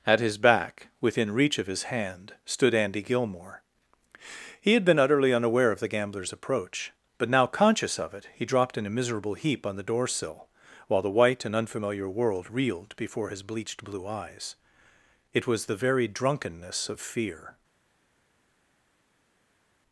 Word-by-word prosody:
At 110 +1 +7
his 110 -3 0
back 120 0 +4
within 110 -3 +1
reach 145 +6 +3
of - - -3
his 95 -1 -3
hand 100 -4 -6
stood 120 - +3
Andy 105 -2 +1
Gilmore. 100 -5 -4 1.0
He 210 - +5
had 240 - +5
been 175 -5 +7
utterly 135 -1 +5
unaware 120 +1 +4
of - - -7
the 110 - -2
gambler's 100 -4 -4
approach, - - -5 0.3
but 120 -1 -1
now 130 -1 +6
conscious 220 - +3
of - - -6
it 100 - -14
he 120 - -5
dropped 125 0 +2
in 105 - -4
a - - -6
miserable 110 -3 -3
heap 145 -2 -2
on 100 -1 -4
the 100 - -9
door 120 +5 -1
sill, - - -5 0.4
while 95 - +2
the 100 - -2
white 120 +4 +5
and 110 -2 -5
unfamiliar 105 -3 -3
world 95 -2 -2
reeled 125 +1 -3
before - - -6
his 100 -2 -9
bleached 110 +1 -8
blue 100 -3 -10
eyes; 105 0 -9 0.8
it - - +1
was - - 0
the - - -3
very 130 -2 +2
drunkenness 100 - -3
of - - -8
fear. - - -7
115 Hz, 165 wpm, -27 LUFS, 100-125 Hz, 1.0 s, At